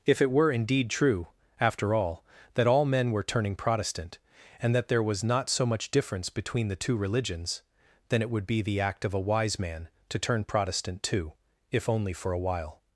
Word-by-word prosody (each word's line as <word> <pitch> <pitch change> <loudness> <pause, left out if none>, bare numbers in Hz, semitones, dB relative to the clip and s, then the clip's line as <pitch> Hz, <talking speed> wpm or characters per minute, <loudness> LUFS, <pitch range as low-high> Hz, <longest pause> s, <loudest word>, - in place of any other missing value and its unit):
If 140 - +5
it 135 -2 +5
were 155 +4 +6
indeed 120 +1 +1
true, 105 - +2 0.3
after 105 +1 +2
all, 85 -7 0 0.3
that 120 -1 +4
all 135 +5 +6
men 130 -3 +2
were 105 -2 0
turning 100 -2 -1
Protestant, 95 -5 -2 0.4
and 120 +1 +2
that 125 - +2
there 120 -3 +3
was 105 -2 -1
not 125 +3 +1
so 130 - +3
much 115 -3 -2
difference 105 -10 0
between 115 +1 -3
the 95 - -3
two 120 +6 -1
religions, 100 -5 -2 0.5
then 120 - +3
it 110 - -2
would 110 -4 -2
be 110 +2 0
the 100 -1 -1
act 100 0 -1
of 105 - -2
a 100 - 0
wise 105 +1 +1
man 85 -3 -7 0.2
to - - -3
turn 120 -4 +1
Protestant 100 -2 -2
too, 85 -8 -1 0.4
if - - 0
only 110 -5 0
for 90 +3 -4
a 90 - -2
while. 90 -4 -4
110 Hz, 205 wpm, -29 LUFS, 95-120 Hz, 0.5 s, were